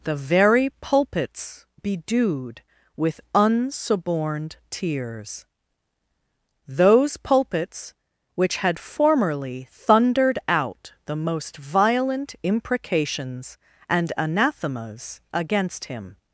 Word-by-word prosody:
The 155 -1 -2
very 200 - +4
pulpits 275 0 -2
bedewed 190 - -3 0.3
with 160 0 -2
unsuborned 180 - 0
tears; 120 - -6 1.2
those 210 - +5
pulpits, 230 - -1 0.4
which 185 0 +1
had 180 -4 0
formerly 150 - 0
thundered 250 +4 +4
out - - -1
the 150 - -5
most 160 +1 -5
violent 240 - +1
imprecations 160 - -3 0.3
and 170 -1 +1
anathemas 155 - -2
against 180 +2 -2
him. 100 -8 -12
175 Hz, 80 wpm, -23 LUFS, 150-230 Hz, 1.2 s, those